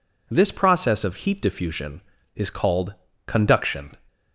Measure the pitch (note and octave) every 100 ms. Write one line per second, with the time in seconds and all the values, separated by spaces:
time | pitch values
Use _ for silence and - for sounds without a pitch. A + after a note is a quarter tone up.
0 | _ _ _ A#2+ G#3 - F#3+ F3+ - G#2+
1 | F#2+ - - G3 G2+ - E2+ - D2 D2
2 | _ _ _ - G2+ - G2+ F2+ F#2 -
3 | _ _ - A2+ G#2+ A#2+ - C#2+ C#2+ -
4 | _ _ _